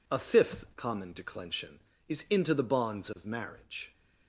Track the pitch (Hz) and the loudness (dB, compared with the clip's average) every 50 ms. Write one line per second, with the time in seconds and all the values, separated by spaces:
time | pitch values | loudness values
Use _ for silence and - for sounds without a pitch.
0 | _ _ 139 131 - - - 226 - - - 98 - - _ - - 120 113 101 | _ _ -2 -2 0 6 6 6 6 6 0 -8 -10 -14 _ -8 -6 -4 -4 -4
1 | 95 87 87 92 92 - - 104 90 85 - - - 76 73 - _ _ _ _ | -6 -8 -12 -12 -14 -10 -10 -10 -8 -6 -8 -8 -8 -10 -16 -20 _ _ _ _
2 | _ - 160 - - - 208 196 165 151 156 139 131 104 135 127 117 110 107 101 | _ -4 -2 -2 0 2 2 4 4 4 4 2 4 2 2 2 2 0 -4 -4
3 | 92 - 107 110 - 104 113 117 104 - - - - _ - - - - _ _ | -6 -6 -6 -6 -8 -6 -6 -6 -6 -8 -10 -16 -16 _ -12 -12 -12 -14 _ _
4 | _ _ _ _ _ | _ _ _ _ _